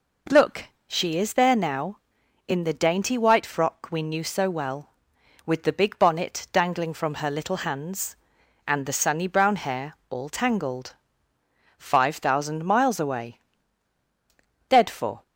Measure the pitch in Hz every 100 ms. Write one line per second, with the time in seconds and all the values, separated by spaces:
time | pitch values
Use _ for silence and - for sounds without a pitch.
0 | _ _ - 294 - - - _ _ -
1 | 175 160 208 - 254 240 165 135 165 208
2 | _ _ _ _ - 180 165 156 165 180
3 | 190 254 220 220 - - 165 _ - 160
4 | 156 156 160 - 190 165 135 135 - _
5 | _ _ _ _ - 160 - 151 202 -
6 | 180 160 - - - 190 175 175 165 156
7 | 160 143 147 143 - 185 170 139 160 190
8 | - - _ _ _ _ - 147 139 -
9 | 165 156 180 196 202 202 143 127 143 -
10 | _ 127 143 - 247 214 147 127 131 _
11 | _ _ _ _ _ _ _ _ - 139
12 | 131 156 147 135 147 156 170 214 262 196
13 | 143 127 117 - _ _ _ _ _ _
14 | _ _ _ _ _ _ _ 254 214 -
15 | 113 110 _